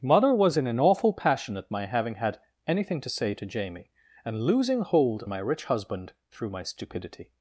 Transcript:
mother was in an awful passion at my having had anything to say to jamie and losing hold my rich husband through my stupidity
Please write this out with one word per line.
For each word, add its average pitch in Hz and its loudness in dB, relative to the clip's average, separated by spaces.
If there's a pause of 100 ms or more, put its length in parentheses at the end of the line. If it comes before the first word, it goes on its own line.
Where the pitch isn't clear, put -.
mother 202 6
was 190 4
in 139 2
an 120 0
awful 190 4
passion 135 0
at 92 -10
my 101 -4
having 113 -2
had 107 -2 (260)
anything 175 -2
to - -10
say 104 -2
to 104 -8
jamie 95 -8 (340)
and 110 -4
losing 247 2
hold 127 2
my 98 -4
rich 113 -4
husband 98 -4 (180)
through 113 -8
my 95 -8
stupidity - -10 (100)